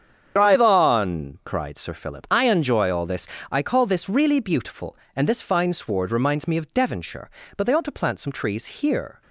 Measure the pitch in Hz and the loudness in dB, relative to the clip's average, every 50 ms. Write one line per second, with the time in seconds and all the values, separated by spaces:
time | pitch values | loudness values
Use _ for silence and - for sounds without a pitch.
0 | _ _ _ _ _ _ _ 202 208 208 - 240 240 220 196 185 165 143 123 110 | _ _ _ _ _ _ _ 4 6 6 6 6 6 6 6 6 6 6 4 4
1 | 101 92 87 80 73 69 71 - _ - - 85 76 73 73 - - - 80 - | 2 0 -2 -4 -6 -8 -12 -16 _ -6 -4 -4 -4 -6 -10 -10 -10 -10 -10 -8
2 | - 80 71 71 - - 196 226 262 247 214 175 147 123 120 110 101 92 90 87 | -8 -10 -10 -10 -4 -2 0 2 2 2 2 2 2 2 2 2 2 2 0 -2
3 | 87 85 92 90 - - - - - - - 139 143 - - 254 254 196 208 202 | -2 -2 -4 -4 -6 -8 -10 -16 -10 -4 -4 -4 -2 0 0 0 2 2 0 -2
4 | - - 196 277 302 302 294 277 220 190 170 127 - - - - - 82 - _ | -2 -2 0 0 2 2 2 0 0 0 -2 -2 -2 -6 -12 -10 -12 -12 -12 _
5 | _ _ _ 135 139 160 233 - - - 196 170 180 175 175 - - - 104 92 | _ _ _ -2 0 0 0 -2 -2 0 0 0 2 0 -2 -4 -4 -2 -2 -2
6 | 92 92 113 117 127 143 147 151 - - 165 165 156 _ _ 254 262 190 127 90 | 0 0 0 0 0 0 0 -2 -2 -2 -2 -2 -4 _ _ 0 0 0 -2 -8
7 | 82 - - - - - - - - - - - 196 226 277 320 294 302 - - | -8 -10 -12 -14 -14 -16 -20 -20 -20 -16 -6 -4 -2 0 0 0 -2 -4 -6 -4
8 | - 131 107 - - 143 131 - - 113 101 113 - - - - - 302 254 110 | -4 -4 -4 -4 -6 -8 -6 -4 -4 -2 -2 -2 -6 -8 -6 -4 -2 0 0 -2
9 | 80 - - _ _ _ | -4 -8 -14 _ _ _